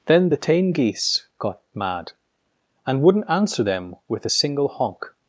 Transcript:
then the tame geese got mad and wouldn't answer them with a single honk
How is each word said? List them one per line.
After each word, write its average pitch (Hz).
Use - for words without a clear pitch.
then 175
the 147
tame 180
geese -
got 104
mad 92
and 135
wouldn't 190
answer 180
them 92
with 113
a 110
single 143
honk 113